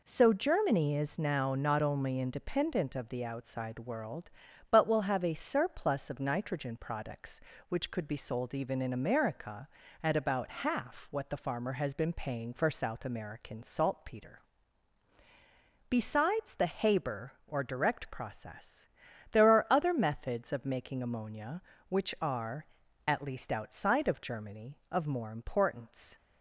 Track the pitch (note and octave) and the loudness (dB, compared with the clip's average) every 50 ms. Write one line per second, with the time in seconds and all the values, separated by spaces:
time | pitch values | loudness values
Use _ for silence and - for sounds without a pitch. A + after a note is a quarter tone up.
0 | _ - - - B3 A3+ A3 F#3+ - C#4 D#4+ G4 G#4+ F#4+ A#3 F3 D3+ C#3+ D3 C#3+ | _ -6 4 6 6 6 6 4 2 2 2 4 4 4 4 4 4 2 2 0
1 | D3+ D3 - - D#3 D3 C#3+ C#3 C3+ C3+ C3+ C3+ C#3 D3 D3 D3+ D3+ D3 C#3+ C#3+ | 0 -2 -2 -2 0 0 2 2 0 0 0 0 2 2 2 4 2 2 2 0
2 | C3+ C3+ C3 C3 B2+ B2+ - C#3 - - - C4+ D4 E4 D4 G#3+ D3+ C3 - C3 | 0 0 0 0 -2 -2 -4 -6 -8 -2 0 0 0 2 0 0 0 0 -4 -8
3 | A#2+ A#2 C3 B2 A#2+ A#2 A#2 A#2 - - - A#2+ A2+ A2+ A2+ B2 A2+ B2 A#2 A2+ | -6 -6 -6 -6 -4 -6 -6 -8 -10 -8 -8 -6 -6 -6 -8 -10 -8 -8 -8 -6
4 | A2 G#2+ B2 E3 - - - - - - - - - _ - A3 - G3+ A3 A3 | -6 -8 -8 -10 -10 -14 -20 -20 -20 -20 -20 -20 0 _ 8 8 8 8 2 2
5 | G3 F#3+ G3+ F#3 F3+ E3+ D#3+ - - - - C#4 D#4+ F#4 - - - D#3 C#3 C3+ | 4 2 2 2 2 0 -2 -2 -6 0 2 2 2 2 -2 -2 0 0 0 0
6 | - - C3+ B2 C3+ C#3 C#3 F#3 A3 - - D3+ - B2 A2+ - - - A#2 G#2+ | -2 -6 -4 -4 -2 0 0 0 -2 -2 -6 -6 -4 -8 -8 -8 -8 -6 -6 -6
7 | - A2 - - - - - - - - - - - _ F3+ E3+ - - - F#3 | -6 -10 -12 -12 -12 -12 -12 -12 -14 -18 -20 -20 -8 _ -2 -2 -2 -2 -4 -4
8 | D#3+ C#3+ D3 C#3 - - C3+ B2 B2+ B2 - C3+ C3+ B2 C3 C3 C3 B2+ B2 B2 | -2 -2 -6 -6 -2 -2 -2 -2 -2 -2 -4 -4 -2 -2 0 0 0 0 0 0
9 | C3 F3 B3 D4+ D4 G3+ - - - A2 G#2+ G#2+ C3 - - - - - - - | 2 2 2 2 2 0 -2 -4 -10 -10 -10 -10 -14 -16 -20 -20 -20 -20 -16 -4
10 | - D#3+ D3+ D3+ C#3 D3 C3+ B2+ A#2 - - - - D4 E4+ C4+ - B2 - - | -2 0 0 2 0 0 -2 -2 -2 -6 -10 -4 -2 -2 -2 -2 -6 -8 -16 -18
11 | - - - C#3+ C#3 _ - - - C#3 B2 A#2+ A#2+ B2+ C3 B2+ C#3+ C#3+ C3+ - | -14 -6 -6 -6 -4 _ -8 -6 -4 -4 -4 -2 -4 -4 -2 -2 -4 -4 0 -2
12 | D#3 E3+ E3+ - - - B2 A#2 A#2 A#2 A#2+ - E3 D#3 - - C3+ A2+ A2+ - | -2 -2 -2 -4 -4 -4 -4 -4 -6 -8 -2 0 0 0 2 0 -4 -4 -4 -6
13 | - C3 A#2+ A2+ G#2+ G#2 G#2+ - - - G#2+ A2 A#2 - - - D#3 F3+ - - | -6 -6 -6 -4 -6 -8 -10 -12 -12 -12 -12 -10 -8 -6 0 2 2 0 0 -4
14 | _ - - G#2+ - - - - _ _ _ _ _ _ _ _ _ _ _ _ | _ -14 -14 -14 -14 -16 -20 -20 _ _ _ _ _ _ _ _ _ _ _ _
15 | _ _ _ - - - - - - _ _ _ _ _ _ _ _ _ B3 B3 | _ _ _ -20 -20 -20 -20 -20 -20 _ _ _ _ _ _ _ _ _ 0 2
16 | - - - D4 D4+ F4 G#4+ A4 - - - - F3+ D#3+ - - - A3 G#3 F3 | 2 2 2 2 4 4 2 0 -2 -6 -2 0 -2 -2 0 2 4 4 4 4
17 | - B2+ G#2+ F#2+ A2+ C3 - _ _ - D3+ C#3+ C3+ - C3+ B2+ D3 G#3 A#3+ - | 2 -2 -6 -6 -10 -14 -16 _ _ -4 -4 -4 -2 -2 -2 2 2 2 2 0
18 | - - - - B2 G#2 - - - F#2+ - - - - - - - _ _ _ | -10 -12 -8 -8 -8 -8 -8 -12 -12 -14 -14 -14 -14 -14 -14 -14 -16 _ _ _
19 | - - - - - - - A3 G#3+ A3 A3 A3 - - A#3+ D4 D4 F4 F4 D4+ | -20 -20 -20 -20 -20 2 6 8 10 10 8 8 6 6 4 4 4 4 2 4
20 | F#3+ D3 D3 - - C3 A#2+ A#2 A#2+ - D3+ C3+ - C3+ C3 B2+ - - C3+ B2+ | 2 2 0 -2 -4 -4 -4 -4 -2 -4 -4 -4 -2 -2 -4 -4 -4 -4 -6 -4
21 | B2 A#2+ A#2+ A2+ G#2+ G#2+ A2 A2 G#2+ A#2 D3+ F3+ - - - _ _ _ F#3 G3 | -2 -4 -4 -4 -6 -8 -10 -10 -10 -10 -10 -10 -12 -16 -20 _ _ _ -2 -2
22 | F#3+ - - - - D3 C3 A#2+ A2+ A2+ B2 D3+ - _ _ _ _ _ _ _ | 0 -2 -6 -4 -2 -2 -2 -2 -2 -4 -6 -8 -10 _ _ _ _ _ _ _
23 | _ - D3 - C#3+ C#3+ C3 B2+ - - B2 A2 - - - - - G3 A3+ C#4+ | _ 0 0 0 0 -6 -6 -6 -4 -2 -2 -2 -2 -2 -2 0 2 2 2 4
24 | D4+ G3+ - - - - B2 A2 G#2+ G#2 G2+ G#2+ A2 B2+ D3 _ _ _ - F3+ | 4 0 0 0 -4 -6 -6 -6 -6 -10 -12 -12 -12 -12 -14 _ _ _ -2 0
25 | D#3+ D3+ C#3 B2 A2+ A2 A2 A#2 - - - G#3 G3 E3+ - A#2+ A2+ - - - | 0 0 -2 -2 -2 -4 -8 -8 -8 -2 2 2 2 2 0 -6 -16 -10 -6 -6
26 | - - - _ _ _ _ _ | -4 -4 -6 _ _ _ _ _